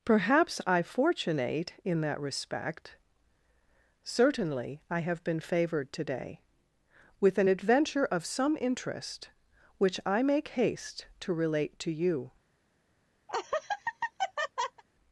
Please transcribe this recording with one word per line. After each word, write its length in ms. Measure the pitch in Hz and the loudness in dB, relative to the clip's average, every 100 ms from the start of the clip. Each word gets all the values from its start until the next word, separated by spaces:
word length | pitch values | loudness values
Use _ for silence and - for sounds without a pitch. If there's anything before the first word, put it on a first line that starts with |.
Perhaps 560 | - 220 180 285 349 - | 4 4 6 4 4 -2
I 160 | - 175 | 0 0
fortunate 920 | 170 - 311 339 - 156 123 139 170 - | 0 0 2 2 -2 0 0 -2 -4 -8
in 180 | 190 160 | -4 -2
that 180 | 151 139 | -2 -2
respect. 760 | 143 - - 123 143 160 - - _ _ _ _ _ _ _ _ _ _ | -4 -6 -6 -6 -6 -8 -16 -20 _ _ _ _ _ _ _ _ _ _
Certainly 760 | - - 262 277 170 139 - 143 _ | -6 2 4 4 -2 -2 -6 -10 _
I 120 | 170 | -4
have 220 | 165 165 | -2 -2
been 160 | - 160 | -2 -4
favored 540 | - 175 165 156 135 | 0 0 2 -2 -4
today 480 | - 151 123 - - _ _ _ _ _ - - _ | -8 -6 -6 -8 -14 _ _ _ _ _ -20 -20 _
with 180 | 196 190 | 2 4
an 120 | 190 | 4
adventure 580 | 190 196 254 311 285 277 | 4 4 4 4 0 0
of 200 | 175 - | -2 -4
some 320 | - 277 311 | 0 0 2
interest 680 | 254 254 - - - - - _ _ _ _ _ | 0 -2 -4 -8 -10 -14 -18 _ _ _ _ _
which 220 | 190 185 - | 0 2 0
I 160 | 202 | 2
make 280 | 277 285 - | 2 2 0
haste 580 | - 196 - - - - - | 0 0 0 -10 -14 -18 -12
to 120 | - | -4
relate 440 | 165 160 151 147 _ | 0 2 2 -2 _
to 120 | 170 | -6
you. 400 | 156 180 151 127 _ _ _ _ _ _ _ _ _ - 453 - 605 - 807 906 880 906 _ 762 - 622 - 494 - _ _ _ | 0 0 0 -4 _ _ _ _ _ _ _ _ _ -8 -8 -2 -4 -4 -6 -6 -6 -10 _ -6 -4 -6 -4 -6 -8 _ _ _